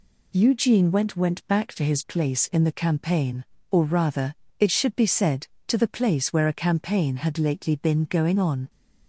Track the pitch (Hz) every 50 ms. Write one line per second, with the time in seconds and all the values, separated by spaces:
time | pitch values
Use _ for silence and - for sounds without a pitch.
0 | _ _ _ _ _ _ - 180 208 254 269 - - 254 233 202 180 170 170 202
1 | 214 208 - 175 180 175 175 180 _ - 196 208 220 - - - 147 151 151 139
2 | - - - 175 156 135 131 - - - - 160 160 160 - - 170 170 151 147
3 | - 165 180 160 139 127 123 127 131 _ - - _ _ - 175 160 147 170 175
4 | 165 151 - 139 131 135 151 _ - - _ _ 208 185 - - - 254 - -
5 | 233 202 - - 202 160 135 135 - _ - - _ - - 202 233 - - -
6 | 247 226 165 139 - - - 160 156 156 151 - - 175 170 160 - - 208 202
7 | 160 139 127 127 143 165 151 165 156 151 143 - - 160 151 143 - 160 151 156
8 | 160 - - 165 156 165 185 196 190 165 143 131 131 - _ _ _ _ _ _
9 | _